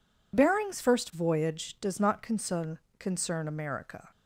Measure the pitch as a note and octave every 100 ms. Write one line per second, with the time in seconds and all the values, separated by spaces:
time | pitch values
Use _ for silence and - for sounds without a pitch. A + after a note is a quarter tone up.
0 | _ _ _ G3+ D4+ G4+ G#4 - B3+ A#3+
1 | - D#3+ E3 D#3+ D#3+ D#3+ - - G3+ F3+
2 | G#3 - - A3 - F3 D#3+ D#3+ _ _
3 | G3 F3 - E3 D3+ D3+ D3+ C3 - -
4 | - _